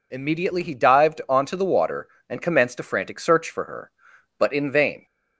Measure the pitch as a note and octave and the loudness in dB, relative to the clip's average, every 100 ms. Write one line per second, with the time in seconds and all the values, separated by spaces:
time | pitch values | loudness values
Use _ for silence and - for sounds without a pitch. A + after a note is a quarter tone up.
0 | _ C3 C#3 E3 F3+ F3+ F3 B2+ C3 C3+ | _ -8 -6 -2 -2 -4 -6 2 4 6
1 | D#3 D#3 - C3 C#3+ F#3 F#3+ A2+ D#2 C#2+ | 4 0 0 0 0 -4 0 2 0 -4
2 | - _ _ B2+ - D#3 B2 - - G#2+ | -12 _ _ -6 0 2 2 -2 -6 -6
3 | F#2 G#2 - E3 - - E2 A#1+ - _ | -6 -8 0 0 0 -10 -10 -12 -16 _
4 | _ _ _ _ G#2+ C#3+ C#3+ C3+ C3 - | _ _ _ _ -2 0 0 0 0 -4
5 | _ _ _ | _ _ _